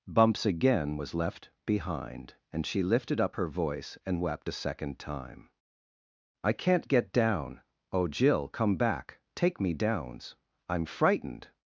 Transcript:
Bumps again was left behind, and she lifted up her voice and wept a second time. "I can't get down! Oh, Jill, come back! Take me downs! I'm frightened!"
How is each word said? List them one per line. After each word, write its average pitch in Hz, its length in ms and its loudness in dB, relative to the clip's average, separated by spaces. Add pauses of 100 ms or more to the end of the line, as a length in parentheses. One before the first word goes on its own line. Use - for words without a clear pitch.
Bumps 110 380 4
again 82 520 2
was 73 180 -6
left - 380 -2 (140)
behind, 69 720 -4 (180)
and 78 120 -2
she 98 180 -2
lifted 107 380 0
up 95 160 -2
her 90 140 -2
voice 73 580 -4
and 90 140 -2
wept 80 300 -4
a - 40 -4
second 71 460 -6
time. 64 520 -10 (920)
"I 110 100 2
can't - 360 0
get 120 240 2
down! 90 500 0 (300)
Oh, 92 160 2
Jill, 82 400 2
come 104 280 2
back! 90 440 -2 (140)
Take 180 260 0
me 92 140 2
downs! 73 640 -4 (320)
I'm 87 180 0
frightened!" 101 600 -2 (200)